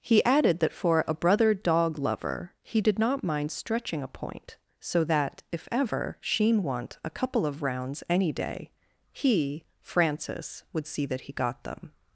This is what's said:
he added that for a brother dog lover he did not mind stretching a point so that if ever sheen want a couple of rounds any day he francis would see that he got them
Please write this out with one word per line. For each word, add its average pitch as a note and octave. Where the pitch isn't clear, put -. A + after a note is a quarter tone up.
he A3+
added B3
that -
for E3
a D#3+
brother G#3
dog E3
lover G#2+
he -
did G3+
not A#3
mind D3+
stretching -
a C3+
point -
so -
that D3+
if -
ever G#3+
sheen G#3+
want B2
a D#3
couple A#3
of D3
rounds B2+
any F3+
day -
he D#3
francis -
would D#3
see -
that B2+
he -
got B2+
them -